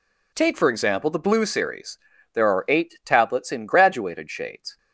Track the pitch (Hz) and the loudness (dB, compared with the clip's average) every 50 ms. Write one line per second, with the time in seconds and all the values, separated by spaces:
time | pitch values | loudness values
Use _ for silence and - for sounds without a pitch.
0 | _ _ _ _ _ _ _ - 320 330 - - 175 139 117 107 - 104 98 95 | _ _ _ _ _ _ _ 0 0 0 2 2 0 0 2 2 0 0 0 0
1 | - 156 160 165 - 196 214 226 220 202 - 120 85 71 58 50 - - - _ | -2 -2 -4 -2 0 0 0 0 0 -2 -2 -4 -4 -4 -6 -12 -16 -18 -18 _
2 | _ _ _ _ _ _ _ 113 110 107 95 92 - - 139 160 170 - - _ | _ _ _ _ _ _ _ 2 2 2 2 0 0 0 0 0 0 -4 -12 _
3 | _ - 147 123 113 110 123 127 - - 147 120 110 101 - 170 190 190 - 127 | _ 2 2 2 4 2 -2 -8 -6 -6 -8 -8 -4 0 4 4 4 4 2 -2
4 | 101 90 80 78 78 78 - - 76 57 - - _ - - _ _ _ | -6 -6 -6 -8 -12 -12 -10 -10 -10 -10 -10 -14 _ -20 -20 _ _ _